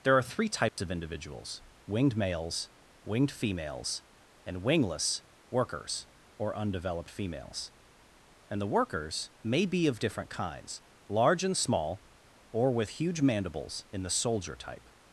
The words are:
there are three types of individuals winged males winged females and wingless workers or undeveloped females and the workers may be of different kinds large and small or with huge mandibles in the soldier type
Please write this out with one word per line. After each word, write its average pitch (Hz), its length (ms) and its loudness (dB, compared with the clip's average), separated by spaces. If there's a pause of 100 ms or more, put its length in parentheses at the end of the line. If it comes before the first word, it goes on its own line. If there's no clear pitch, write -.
there 135 140 8
are 127 60 6
three 220 260 0
types - 320 0
of 87 80 -4
individuals 78 720 -8 (240)
winged 113 320 4
males 85 540 0 (340)
winged 120 240 2
females 78 720 -4 (460)
and 90 160 -6
wingless 110 580 2 (300)
workers - 560 -2 (320)
or 107 180 -2
undeveloped 92 540 -2
females - 640 -8 (760)
and 101 120 -4
the 104 120 0
workers 95 580 -2 (120)
may 135 220 2
be 170 240 2
of 117 100 0
different - 320 -2
kinds 78 520 -6 (260)
large 139 340 4
and 190 140 0
small 90 440 0 (520)
or 123 180 4
with 117 300 0
huge 165 200 0
mandibles 95 680 2
in 95 120 -4
the 90 140 0
soldier 110 380 0
type - 340 -12 (240)